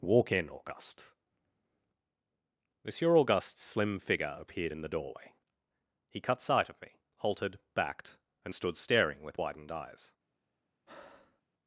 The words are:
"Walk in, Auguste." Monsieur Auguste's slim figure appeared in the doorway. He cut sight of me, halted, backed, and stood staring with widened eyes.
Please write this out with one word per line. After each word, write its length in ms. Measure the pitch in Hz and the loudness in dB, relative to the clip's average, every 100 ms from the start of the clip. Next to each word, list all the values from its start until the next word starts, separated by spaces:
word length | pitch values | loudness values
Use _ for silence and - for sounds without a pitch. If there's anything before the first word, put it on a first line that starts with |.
"Walk 300 | 85 117 113 | 6 4 6
in, 180 | 92 76 | 0 -2
Auguste." 640 | 69 - - - - - _ _ _ _ _ _ _ _ _ _ _ _ _ _ _ _ _ | -10 -14 -12 -12 -14 -20 _ _ _ _ _ _ _ _ _ _ _ _ _ _ _ _ _
Monsieur 320 | - - 165 | -10 0 6
Auguste's 460 | 170 123 98 - - | 8 8 4 2 -10
slim 380 | - 113 104 98 | -4 0 0 -2
figure 360 | - 95 73 76 | -2 -2 -2 -6
appeared 340 | 78 - 82 | -10 -6 -4
in 100 | 76 | -6
the 80 | 76 | -6
doorway. 460 | 82 69 - - _ _ _ _ _ _ _ _ | -6 -6 -14 -20 _ _ _ _ _ _ _ _
He 120 | 101 | -6
cut 200 | - 123 | -2 -2
sight 280 | - 131 92 | 2 2 2
of 120 | - | -6
me, 180 | - _ _ _ | -20 _ _ _
halted, 420 | 110 95 98 - _ | -2 -2 -4 -8 _
backed, 420 | - 78 - - - _ _ | -4 -4 -6 -16 -20 _ _
and 100 | 98 | -10
stood 240 | 90 90 82 | -4 -4 -4
staring 460 | - 120 80 69 | 2 4 4 -2
with 180 | 73 80 | -10 -6
widened 340 | 80 73 76 | -6 -8 -10
eyes. 420 | 80 67 - - _ _ _ _ _ _ _ _ - - - _ _ _ _ | -10 -10 -16 -20 _ _ _ _ _ _ _ _ -20 -20 -20 _ _ _ _